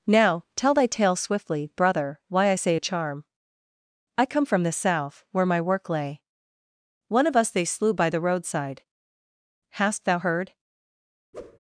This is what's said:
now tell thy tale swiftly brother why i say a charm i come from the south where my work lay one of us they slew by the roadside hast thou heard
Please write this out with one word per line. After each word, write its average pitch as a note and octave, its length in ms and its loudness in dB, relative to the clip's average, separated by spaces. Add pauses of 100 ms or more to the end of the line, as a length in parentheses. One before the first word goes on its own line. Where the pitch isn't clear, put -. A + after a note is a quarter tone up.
now G3+ 380 4 (100)
tell C#4 180 2
thy C#4 140 4
tale G3 280 2
swiftly E3 600 -4
brother D#3+ 540 0
why F#3+ 200 2
i F#3+ 60 2
say F3+ 220 0
a D#3+ 60 0
charm D3+ 460 -6 (920)
i F#3 80 2
come D4 200 -2
from F3+ 180 0
the E3+ 80 0
south D#3+ 600 -4
where F#3 140 0
my F3 160 0
work F#3 280 -4
lay D3 320 -4 (880)
one B3 180 2
of D#4 100 0
us A3+ 140 2
they F3+ 160 -2
slew G#3+ 280 -2
by E3+ 160 0
the E3 120 -2
roadside E3+ 640 -4 (880)
hast - 340 -2
thou F3+ 140 0
heard F3 380 -4 (1200)